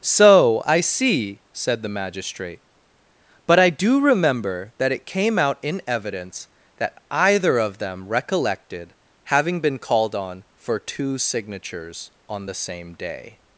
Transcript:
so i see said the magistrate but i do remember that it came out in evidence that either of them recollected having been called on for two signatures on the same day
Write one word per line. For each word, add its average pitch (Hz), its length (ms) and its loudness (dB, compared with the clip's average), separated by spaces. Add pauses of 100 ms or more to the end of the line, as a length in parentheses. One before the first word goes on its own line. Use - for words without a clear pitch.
so 180 640 6
i 165 160 4
see 143 600 0 (100)
said 117 300 -4
the 107 60 -6
magistrate 95 720 -8 (840)
but 170 140 8
i 185 100 8
do 220 320 2
remember 123 800 0
that 131 120 0
it 123 140 -6
came 208 320 -2
out 139 240 0
in 160 240 -6
evidence 98 640 -6 (300)
that - 240 -6 (100)
either 170 480 2
of 104 180 -2
them 95 300 -8
recollected 104 880 -4 (300)
having 156 360 0
been 143 160 -2
called 110 380 0
on 95 280 -8 (140)
for 110 220 -4
two 135 380 -6
signatures 98 920 -8 (160)
on 98 200 -8
the 95 100 -8
same 87 400 -10
day 80 460 -12 (160)